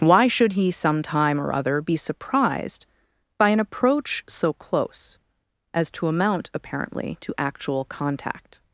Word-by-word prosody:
Why 180 Hz, +9 st, +8 dB
should 235 Hz, -3 st, +4 dB
he 190 Hz, -1 st, +2 dB
some 155 Hz, -3 st, +1 dB
time 150 Hz, -1 st, +2 dB
or -, -, -2 dB
other 140 Hz, +1 st, +1 dB
be 165 Hz, +2 st, -1 dB
surprised 160 Hz, -, -1 dB, 0.5 s
by 210 Hz, -1 st, +6 dB
an 215 Hz, +1 st, +4 dB
approach 255 Hz, +6 st, +1 dB
so -, -, 0 dB
close -, -, -4 dB, 0.6 s
as 165 Hz, -2 st, 0 dB
to 170 Hz, -, -3 dB
amount 180 Hz, +4 st, +1 dB
apparently 70 Hz, -3 st, -6 dB
to -, -, -7 dB
actual 140 Hz, -1 st, -2 dB
contact? 145 Hz, +1 st, -6 dB
165 Hz, 145 wpm, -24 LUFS, 145-210 Hz, 0.6 s, Why